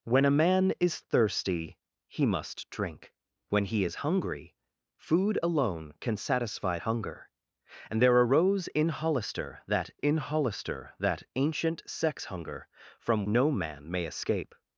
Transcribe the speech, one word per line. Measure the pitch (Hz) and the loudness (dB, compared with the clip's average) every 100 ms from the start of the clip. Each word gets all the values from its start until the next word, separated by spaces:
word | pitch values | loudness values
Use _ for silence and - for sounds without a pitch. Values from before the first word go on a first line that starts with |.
When | - 127 | 4 4
a | 139 | 6
man | 143 170 185 190 - | 4 4 4 2 2
is | 175 - | 0 -2
thirsty | _ 135 107 - - 85 80 - _ _ _ | _ 2 2 0 -2 -2 -4 -12 _ _ _
he | - | -2
must | 131 87 73 - - | 2 0 -2 -14 -12
drink. | - 92 76 - _ _ _ _ | -6 -6 -6 -18 _ _ _ _
When | 104 | 0
he | 98 107 | 2 0
is | 90 - | 0 -2
hungry | 143 185 104 73 78 _ _ _ _ _ | -2 -2 -2 -6 -10 _ _ _ _ _
food | - 170 202 208 | 0 0 2 0
alone | 175 160 117 85 78 - | 0 0 0 -2 -8 -6
can | - 104 | -4 -4
satisfy | - 127 117 - 95 87 | -2 -2 -2 -4 -2 -2
hunger. | 110 117 90 80 - _ _ _ _ - - | -2 -2 -4 -10 -18 _ _ _ _ -20 -4
And | 113 | 2
there | 123 | 6
arose | 123 120 139 190 202 170 | 6 6 4 4 0 -2
in | 151 165 | 0 0
Hollister | 135 160 139 - - 71 - - | 0 -2 -2 -2 -6 -8 -10 -2
that | 101 82 _ | -2 -2 _
in | 147 156 | 0 0
Hollister | 135 156 131 - - 69 64 - | 0 0 0 -2 -6 -6 -8 -2
that | 95 82 - 131 | -2 -2 -4 -2
ancient | 147 156 160 165 - | 0 0 -2 -2 -10
sex | - 160 - - | -2 -2 -2 -8
hunger | 92 76 71 - _ - - | -8 -6 -10 -12 _ -20 -8
from | - 110 101 | 0 0 2
no | 113 147 | 2 2
man | 123 80 71 76 | 0 -4 -8 -6
may | 90 | -4
escape. | 80 - - 101 82 - _ | -4 -4 -2 -2 -4 -14 _